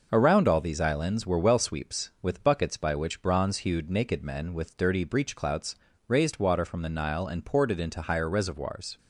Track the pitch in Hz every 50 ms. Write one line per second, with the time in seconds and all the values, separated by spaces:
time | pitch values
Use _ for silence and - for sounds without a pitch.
0 | _ _ 123 113 120 151 190 214 170 110 82 80 78 85 76 78 82 78 76 73
1 | 80 92 104 113 - 92 90 85 87 110 - 123 - - 82 71 - _ - -
2 | - - _ _ - 92 87 - - 143 143 - - 78 - - - 78 73 73
3 | 78 82 - - - 95 92 92 95 98 101 - - 95 85 82 78 80 92 104
4 | 120 - 92 71 - 71 67 71 80 87 87 80 80 - _ - 92 90 92 92
5 | 87 73 - 135 143 - - - - 73 73 76 - - - _ _ _ _ _
6 | _ - 117 139 160 151 - - 101 92 90 85 85 - - 87 82 80 80 78
7 | 78 76 76 80 95 - 87 90 - - - 143 143 117 98 85 85 82 - -
8 | 80 - 85 82 80 80 90 107 98 92 80 76 67 - - - - - - _
9 | _